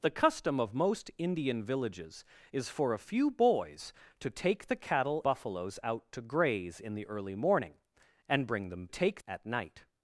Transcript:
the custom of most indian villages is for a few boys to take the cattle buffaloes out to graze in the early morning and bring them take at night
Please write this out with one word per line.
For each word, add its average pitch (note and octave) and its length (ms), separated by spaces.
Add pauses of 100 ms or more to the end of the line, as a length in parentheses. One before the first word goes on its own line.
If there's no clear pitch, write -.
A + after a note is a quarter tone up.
the G#3 100
custom D3+ 480
of A2 140
most F#3 460
indian D#3 440
villages G2+ 640 (260)
is C3+ 180
for C3 240
a G#2 60
few C4+ 300
boys D3+ 640 (260)
to C3+ 120
take - 340
the B3+ 100
cattle D3 480
buffaloes G2 600
out A2+ 280
to B2+ 80
graze A2+ 600
in G#2+ 140
the G#2 120
early G2 300
morning B2+ 380 (520)
and C#3 200
bring G2+ 240
them F2+ 180
take - 380
at F#2+ 200
night A2 400 (180)